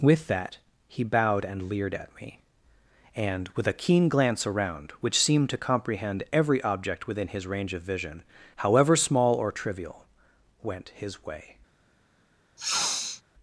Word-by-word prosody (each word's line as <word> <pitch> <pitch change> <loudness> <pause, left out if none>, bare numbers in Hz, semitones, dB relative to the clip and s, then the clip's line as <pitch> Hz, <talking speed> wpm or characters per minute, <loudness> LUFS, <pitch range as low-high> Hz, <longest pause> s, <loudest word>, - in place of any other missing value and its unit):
With 155 +3 +6
that 90 -7 -3 0.3
he 125 - -4
bowed 110 -3 +2
and 95 -1 -8
leered 100 -2 -3
at - - -8
me, - - -16 0.7
and 95 -4 -3
with 95 - -4
a - - -1
keen 175 -2 +5
glance 130 -7 +2
around 95 -7 -4
which 120 - +2
seemed 145 -3 +5
to - - -3
comprehend 110 -5 -2
every 150 -3 +4
object 95 0 -3
within 105 -3 -4
his 95 +1 -8
range 95 0 -5
of 85 - -9
vision, 90 -3 -6 0.3
however, 140 +6 +6
small 130 -6 +4
or - - -1
trivial, - - -8 0.6
went - - -9
his 100 -3 -11
way. - - -13
105 Hz, 145 wpm, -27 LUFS, 95-135 Hz, 0.7 s, With